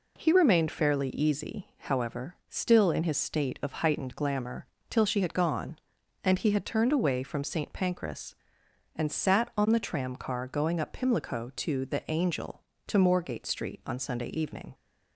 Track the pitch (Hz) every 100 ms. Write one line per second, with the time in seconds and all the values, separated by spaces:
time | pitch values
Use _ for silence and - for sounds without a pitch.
0 | _ - - 370 302 170 160 - 147 143
1 | 135 - 151 143 - - - _ - 131
2 | 117 - 135 - _ - - 226 196 151
3 | 170 147 - 156 139 - 139 - 160 147
4 | 131 - 143 139 123 127 - _ _ 233
5 | 214 202 190 - 170 117 - - _ _
6 | _ _ 196 185 214 202 - 220 233 285
7 | 165 127 131 143 143 160 - - 185 180
8 | 78 - - - _ _ _ _ _ -
9 | 151 - - 196 240 - 208 226 - 151
10 | 127 127 - 123 127 147 156 175 156 -
11 | 262 196 - 120 120 - - 135 131 143
12 | - 156 180 - - - _ _ - 202
13 | 180 180 175 120 - - 101 104 - 127
14 | - 120 123 - 156 - - 131 _ _
15 | _